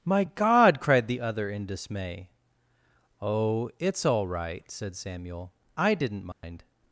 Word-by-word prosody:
"My 195 +2 +3
God!" 215 - +6
cried 130 -6 +4
the 125 0 -3
other 110 -3 -4
in 100 0 -7
dismay. 95 -1 -9 0.9
"Oh, 110 +2 -1
it's 190 +2 -1
all 105 -6 +2
right," 85 0 -7
said 100 -4 -9
Samuel. 90 -2 -11 0.2
"I 210 +3 +3
didn't 105 - -4
mind." 85 -1 -15
105 Hz, 140 wpm, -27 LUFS, 90-135 Hz, 0.9 s, God